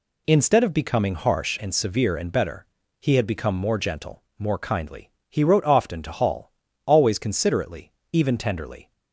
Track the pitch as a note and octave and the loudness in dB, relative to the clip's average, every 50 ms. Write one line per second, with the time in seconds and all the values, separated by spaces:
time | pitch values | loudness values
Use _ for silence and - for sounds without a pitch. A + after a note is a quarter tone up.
0 | _ _ _ _ _ - D#3 D3+ B2 - - A3+ B3 G3+ D3+ D#3 C#3 - - A#2 | _ _ _ _ _ 2 4 4 4 4 4 4 4 4 0 -2 -2 0 0 0
1 | G2+ G2 F#2 E2+ - B2+ F2+ D#2 - - - - A2 G2 F2+ - - G2 F2+ B2 | 0 0 -2 -2 0 0 0 0 -2 -6 -8 -6 -8 -6 -4 -4 -4 -2 0 0
2 | C3 G2+ E2+ D2+ F2 F2 - C3 G#2+ E2 - - _ _ _ _ _ _ _ _ | 0 0 0 -2 -6 -2 -2 -2 -2 -2 -6 -12 _ _ _ _ _ _ _ _
3 | - D3 C#3 B2+ A2 G2+ A2 - - G#2+ F#2+ F#2 F#2+ G#2+ A2+ G#2+ - F#2+ D#2+ D2+ | -2 2 2 2 2 0 -4 -2 -2 -2 -2 -2 -2 -2 -2 -2 -2 -6 -6 -6
4 | - - - _ _ _ _ _ G#2 G#2+ G2+ F#2 - - A2 F2 D#2+ C#2+ C#2+ G#1 | -12 -14 -16 _ _ _ _ _ -4 -4 -4 -4 -2 -4 -4 -4 -4 -6 -12 -18
5 | - _ _ _ _ _ - D#3 D3 D3+ G3 G#3 - D3 C#3+ B2 - - - E2 | -18 _ _ _ _ _ -2 0 4 4 4 4 4 4 4 4 4 0 -10 -10
6 | D#2+ E2+ E2+ - B2+ F#2+ B1 A1+ - _ _ _ _ _ _ _ _ - D3 D#3 | -10 -12 -2 -2 0 0 0 -4 -12 _ _ _ _ _ _ _ _ 4 6 6
7 | C#3+ A2+ G#2 - - A2 G2 - - G#3 D3+ G2+ E2 D#2+ E2+ D#2 - _ _ _ | 6 4 2 0 -4 -6 -4 -2 0 0 0 0 -4 -6 -12 -16 -16 _ _ _
8 | _ _ - E3 D3+ C3 B2 G#2+ - A2+ F#2 D#2+ D2 B1 B1+ - - _ _ _ | _ _ 0 0 2 2 0 -2 -2 -6 -6 -6 -8 -10 -14 -16 -20 _ _ _
9 | _ _ | _ _